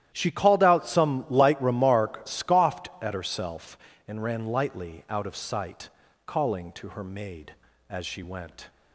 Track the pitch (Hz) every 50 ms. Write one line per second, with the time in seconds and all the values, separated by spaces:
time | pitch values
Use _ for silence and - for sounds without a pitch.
0 | _ _ _ - - 175 - - - 202 202 185 190 180 175 170 - - - 175
1 | 156 151 135 131 123 - 123 131 139 139 151 - 131 127 120 120 131 135 123 113
2 | 107 107 - - - - - - - - 180 185 175 151 - - - - - -
3 | 113 104 101 95 90 - - - 95 85 82 80 - - - _ - - _ _
4 | _ - 107 110 110 120 117 113 110 110 117 131 143 - - 95 90 85 82 82
5 | - - 107 104 101 98 - - - - 120 107 95 85 - _ - - _ _
6 | _ _ _ _ _ - - 156 147 127 101 92 87 87 - - - 92 - 107
7 | 98 92 95 101 104 98 90 80 76 - - _ _ _ _ _ _ _ 98 92
8 | 90 - - 104 90 87 92 92 87 76 - - - - _ _ _ _